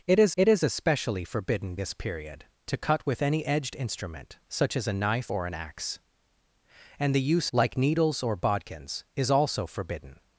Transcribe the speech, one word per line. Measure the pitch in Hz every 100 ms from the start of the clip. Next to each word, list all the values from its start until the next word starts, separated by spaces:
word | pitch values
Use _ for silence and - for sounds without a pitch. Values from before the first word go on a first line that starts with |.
| -
It | 185
is | 208 -
it | 190
is | 214
especially | 135 - - 147 - 95
forbidden | 87 113 92 107 95 90
this | 95
period | - 110 82 76 73 - _ -
to | -
cut | - 156 -
with | 123
any | 143 156 147
edged | 147 139 -
instrument, | 120 - 90 78 - - _
such | - 139 135
as | 107
a |
knife | 98 104 117 -
or | 98
an | 90
axe; | 82 80 - - - _ _ _ _ _ _ _ - - -
and | 143
the | 139
use | 131 165 -
like | 123 120 -
needles | 135 160 160 147
or | 120 98
bodkins, | 110 101 - 80 71 - _ -
is | 123
also | 139 151 - 87
forbidden. | - 87 82 69 65 _